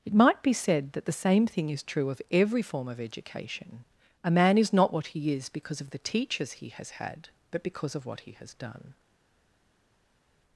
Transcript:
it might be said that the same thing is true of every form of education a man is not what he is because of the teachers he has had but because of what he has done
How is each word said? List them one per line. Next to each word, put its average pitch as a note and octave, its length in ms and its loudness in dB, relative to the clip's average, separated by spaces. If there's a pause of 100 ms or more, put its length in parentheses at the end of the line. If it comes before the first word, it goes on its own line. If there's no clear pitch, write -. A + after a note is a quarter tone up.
it G#3 120 -4
might B3+ 260 6
be C4 120 2
said C#3+ 400 0
that - 120 -8
the - 160 -6
same G3 240 6
thing E3 240 -4
is C#3+ 140 -6
true C3+ 260 -2
of C3 220 -8
every G#3 320 2
form C3 260 -6
of A#2+ 100 -10
education - 840 -12 (380)
a F3 80 0
man F3+ 260 6
is A3 160 4
not F#3+ 180 6
what D#3 160 -4
he D3+ 240 -4
is C3 180 -4
because D3 300 -10
of C#3 120 -12
the - 140 -14
teachers - 480 -4
he B2+ 160 -14
has - 220 -14
had - 380 -12 (220)
but E3+ 120 -6
because D#3+ 300 -6
of C3 140 -8
what A2 140 -12
he - 100 -20
has - 240 -20
done A#2+ 400 -16 (1600)